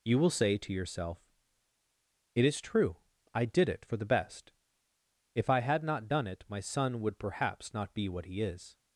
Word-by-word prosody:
You 120 +2 +5
will 170 +6 +7
say 100 -10 +3
to 100 -1 -7
yourself, 85 -2 -6 1.0
it 120 +2 +6
is 145 +1 +3
true, 215 - +2 0.4
I 115 +2 +2
did 180 +11 +4
it - - -5
for 115 - -4
the 110 - -5
best. - - 0 0.8
If 135 - +1
I 130 -1 +6
had 150 +5 +2
not 155 -8 -2
done 145 -3 +1
it, 95 -1 -10
my 100 -1 -6
son 125 +3 -1
would 110 -1 -2
perhaps 100 -3 -3
not 105 -1 -5
be 105 -2 -2
what 90 -1 -7
he 95 +3 -6
is. 95 -5 -5
110 Hz, 195 wpm, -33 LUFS, 95-135 Hz, 1.0 s, will